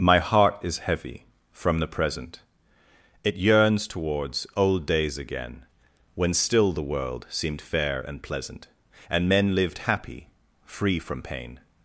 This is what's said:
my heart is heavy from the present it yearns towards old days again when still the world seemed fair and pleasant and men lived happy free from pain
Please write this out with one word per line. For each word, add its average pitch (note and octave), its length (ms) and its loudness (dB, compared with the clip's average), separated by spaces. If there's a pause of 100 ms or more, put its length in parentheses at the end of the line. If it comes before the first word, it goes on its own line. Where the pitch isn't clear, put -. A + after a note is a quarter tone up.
my F2+ 140 8
heart G2+ 460 4
is E2+ 160 -6
heavy - 480 -6 (260)
from E2+ 240 0
the D#2+ 80 0
present D#2 540 -6 (840)
it G#2 120 0
yearns G#2+ 520 4
towards D2 720 -4
old F#2+ 300 2
days D#2 320 0
again B1 480 -10 (480)
when F2 180 2
still G#2 400 2
the D#2+ 100 -4
world C2+ 460 -4
seemed D2+ 320 -6
fair C#2+ 400 -2
and C#2+ 220 -12
pleasant - 460 -10 (420)
and F2 180 2
men G2 280 4
lived F#2 240 0
happy - 480 -6 (380)
free F#2+ 340 0
from C2 220 -8
pain B1 400 -12 (220)